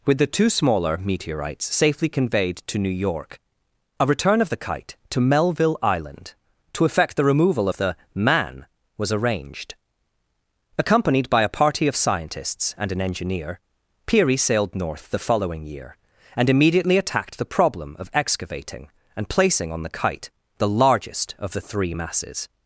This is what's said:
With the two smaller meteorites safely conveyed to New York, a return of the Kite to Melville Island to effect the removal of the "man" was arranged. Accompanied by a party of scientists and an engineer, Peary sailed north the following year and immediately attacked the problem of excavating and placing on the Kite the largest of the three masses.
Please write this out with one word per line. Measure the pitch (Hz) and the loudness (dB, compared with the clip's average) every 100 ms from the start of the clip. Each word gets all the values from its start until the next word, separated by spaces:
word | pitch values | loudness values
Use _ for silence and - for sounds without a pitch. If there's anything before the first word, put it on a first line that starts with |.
With | - 139 | 2 2
the | 147 | 2
two | - 220 | 2 2
smaller | - 143 104 82 85 | 4 2 2 0 -2
meteorites | 98 92 - 78 73 - | -2 -4 -4 -8 -8 -6
safely | - - 151 147 160 | -2 2 2 2 -2
conveyed | - 123 110 90 90 | 0 0 0 0 -4
to | - 107 | -6 -2
New | 98 92 | -2 0
York, | 98 80 - - _ _ _ _ _ _ | -2 -4 -10 -20 _ _ _ _ _ _
a | 135 | 0
return | 143 185 226 | 2 2 2
of | 202 | 0
the | - | -4
Kite | - 73 - - _ | -6 -8 -8 -20 _
to | - | 0
Melville | 127 147 180 160 160 156 | 2 4 2 2 0 2
Island | 110 90 73 71 - _ _ _ _ | 0 0 -4 -16 -20 _ _ _ _
to | - | 0
effect | 165 - 165 | 2 4 2
the | - | 2
removal | 139 139 180 139 98 | 2 4 2 2 0
of | - | 0
the | 95 87 _ | -2 -4 _
"man" | 98 113 156 80 65 - _ _ - | -2 2 2 -2 -10 -20 _ _ -6
was | 104 | -2
arranged. | 107 120 98 69 - - - _ _ _ _ _ _ _ _ _ - | 0 0 -2 -8 -14 -16 -18 _ _ _ _ _ _ _ _ _ -6
Accompanied | - 233 175 131 127 | 2 2 4 2 2
by | 117 | 2
a | 104 | 2
party | - 151 - 147 | 2 2 2 -2
of | - | 0
scientists | - 92 78 - 71 - - - | 0 0 -4 -8 -8 -4 -4 -2
and | 101 | -4
an | 92 | -2
engineer, | 95 90 90 92 76 87 _ _ _ _ - | -2 -2 -4 -4 -6 -10 _ _ _ _ 2
Peary | 226 151 131 | 4 4 2
sailed | - 110 101 95 | 2 2 0 -2
north | 90 85 - | -6 -6 -6
the | 101 | -6
following | - 113 92 80 | 0 0 0 -6
year | 76 71 64 - _ _ _ - | -10 -12 -14 -20 _ _ _ 0
and | 127 | 4
immediately | 131 156 175 180 185 | 6 6 4 4 2
attacked | - 113 - - | 2 -4 -4 -8
the | - | -4
problem | - 170 90 73 76 | 2 2 0 -12 -10
of | 92 | -2
excavating | 147 - - 85 73 - 60 69 _ _ - | -2 0 -4 -4 -8 -10 -14 -16 _ _ -8
and | 107 | -2
placing | - 190 - 82 | 2 2 2 -2
on | 82 | -6
the | 80 | -6
Kite | - 104 73 - _ _ _ | -2 -4 -4 -14 _ _ _
the | 104 | 0
largest | 104 135 117 - - - - | 4 4 4 -2 -6 -6 -6
of | 98 | -8
the | 104 | -8
three | - 104 90 | -6 -4 -4
masses. | 82 82 - - - - _ | -4 -4 -6 -6 -12 -12 _